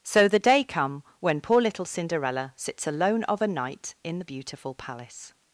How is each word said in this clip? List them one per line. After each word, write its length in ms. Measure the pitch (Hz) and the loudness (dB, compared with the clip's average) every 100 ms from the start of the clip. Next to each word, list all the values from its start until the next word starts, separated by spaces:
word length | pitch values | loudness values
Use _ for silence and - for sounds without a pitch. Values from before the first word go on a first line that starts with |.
So 240 | - 214 202 | 4 4 6
the 120 | 208 | 6
day 240 | 240 277 | 6 4
come 400 | 262 170 139 143 - _ | 2 -2 -2 -4 -14 _
when 220 | 180 151 | -2 -2
poor 200 | - 233 | 4 4
little 240 | 233 - | 4 -2
Cinderella 680 | 180 - 165 165 131 131 135 | -6 -4 -2 -2 -2 -4 -6
sits 320 | - - - 156 | -10 -12 -6 -6
alone 360 | 147 185 226 | 0 0 2
of 180 | - 202 | 0 -2
a 60 | 214 | -2
night 480 | 165 127 143 - - | -2 -6 -8 -16 -12
in 160 | 170 175 | -8 -8
the 80 | |
beautiful 520 | 175 135 135 143 135 | -8 -12 -12 -10 -10
palace. 600 | - - 120 120 - - _ _ | -10 -12 -12 -14 -18 -20 _ _